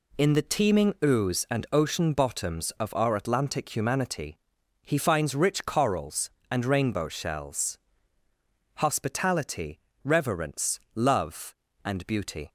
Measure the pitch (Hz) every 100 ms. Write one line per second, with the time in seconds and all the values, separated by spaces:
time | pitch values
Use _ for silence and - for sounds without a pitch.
0 | _ - 147 147 - - 208 208 208 -
1 | 147 120 95 87 - 117 - 147 151 -
2 | 165 143 127 - 90 82 - - 107 -
3 | 117 104 113 120 143 - - 117 110 135
4 | 127 - 76 - _ _ _ _ - 143
5 | - 156 151 139 190 - - - 131 90
6 | 73 - - _ _ 123 120 139 131 90
7 | 78 - 87 76 71 71 - - _ _
8 | _ _ _ _ _ _ _ - 151 -
9 | - - 185 175 131 - 76 - _ _
10 | 135 165 127 87 78 - - - _ 110
11 | 127 120 80 - - _ _ _ 101 98
12 | - 107 95 80 73